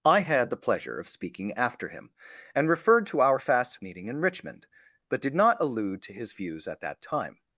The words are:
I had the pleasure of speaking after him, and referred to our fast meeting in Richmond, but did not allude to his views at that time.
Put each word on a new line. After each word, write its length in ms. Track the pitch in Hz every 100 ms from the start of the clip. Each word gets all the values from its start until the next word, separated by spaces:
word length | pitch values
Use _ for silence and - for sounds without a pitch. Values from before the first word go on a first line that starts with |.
I 180 | 156 196
had 280 | 170 143 127
the 80 | -
pleasure 420 | - 92 - 58
of 80 | -
speaking 460 | - 87 - 101
after 360 | - 123 - 82
him, 220 | 82 - _ - - -
and 120 | 139 156
referred 380 | 165 - 233 202
to 120 | 156
our 180 | 131
fast 460 | 135 - 127 123 -
meeting 260 | 98 90 98
in 140 | 143
Richmond, 460 | 180 185 - - _ _ _ _ _
but 120 | 131
did 140 | 139
not 220 | 156 226 117
allude 420 | 151 113 101 95
to 100 | -
his 180 | 101 113
views 360 | - 90 80 90
at 120 | 78
that 200 | 80 71
time. 380 | - 151 82 53 _